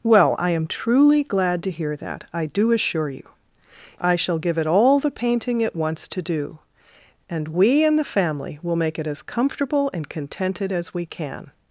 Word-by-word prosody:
"Well, 220 Hz, -5 st, +6 dB
I 180 Hz, -, +1 dB
am 165 Hz, -2 st, 0 dB
truly 290 Hz, -, +4 dB
glad 185 Hz, -8 st, 0 dB
to 190 Hz, -, -3 dB
hear 155 Hz, -3 st, -4 dB
that, -, -, -9 dB
I 165 Hz, -2 st, -2 dB
do 205 Hz, +10 st, +1 dB
assure 160 Hz, -10 st, +1 dB
you." 130 Hz, -, -11 dB, 0.8 s
"I 180 Hz, 0 st, +3 dB
shall 170 Hz, -1 st, -1 dB
give 170 Hz, -1 st, -1 dB
it 155 Hz, -, 0 dB
all 235 Hz, -, +6 dB
the 295 Hz, -, 0 dB
painting 240 Hz, -2 st, -1 dB
it 225 Hz, -6 st, -1 dB
wants 160 Hz, 0 st, -3 dB
to 185 Hz, -, -5 dB
do, 155 Hz, -2 st, -4 dB, 0.7 s
and 160 Hz, -2 st, -4 dB
we 210 Hz, -, +4 dB
and 310 Hz, 0 st, +4 dB
the 305 Hz, -, +2 dB
family 150 Hz, -, -2 dB
will 170 Hz, -1 st, -2 dB
make 160 Hz, -1 st, -1 dB
it 155 Hz, -, -4 dB
as 150 Hz, -1 st, -5 dB
comfortable 280 Hz, +2 st, 0 dB
and 155 Hz, -5 st, -6 dB
contented 185 Hz, +6 st, -4 dB
as 175 Hz, -2 st, -3 dB
we 175 Hz, -1 st, -4 dB
can. 150 Hz, -4 st, -9 dB
175 Hz, 195 wpm, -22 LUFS, 160-230 Hz, 0.8 s, Well